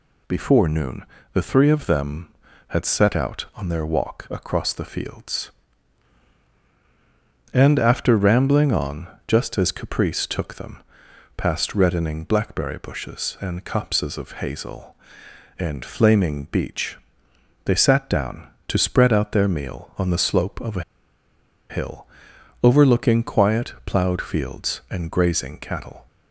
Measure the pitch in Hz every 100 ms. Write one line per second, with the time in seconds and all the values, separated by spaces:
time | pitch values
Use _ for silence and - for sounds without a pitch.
0 | _ _ _ 90 - 135 85 78 67 -
1 | - - _ 95 - 135 147 151 135 73
2 | 71 76 85 _ _ - _ 85 - -
3 | 104 85 64 - - - 95 82 78 78
4 | - - - - - 87 - - 82 -
5 | - - - - - _ _ _ _ _
6 | _ _ _ _ _ _ _ _ _ _
7 | _ _ _ _ _ 131 139 147 117 120
8 | - 110 101 117 135 143 147 90 69 73
9 | 85 - - 113 - - 90 - - -
10 | 92 - - - - - - - _ _
11 | - - _ - 90 78 - 101 90 87
12 | 80 78 80 107 104 - 71 71 - -
13 | - 73 - - 95 87 - 107 - -
14 | 73 - 65 - 71 71 - 55 - _
15 | _ - - - - - 85 69 - -
16 | 110 107 85 73 69 98 76 - - -
17 | _ _ _ _ _ _ - 92 - 131
18 | - 76 64 50 - _ - - - -
19 | 123 104 104 104 98 80 67 - - -
20 | 92 87 - 92 92 - 113 104 - _
21 | _ _ _ _ _ _ _ - 67 -
22 | - - - - - _ 120 139 139 120
23 | - 113 - - 101 110 - - - 98
24 | 92 90 - 80 65 - - - _ 92
25 | 82 90 87 82 67 76 - 78 - -
26 | _ _ _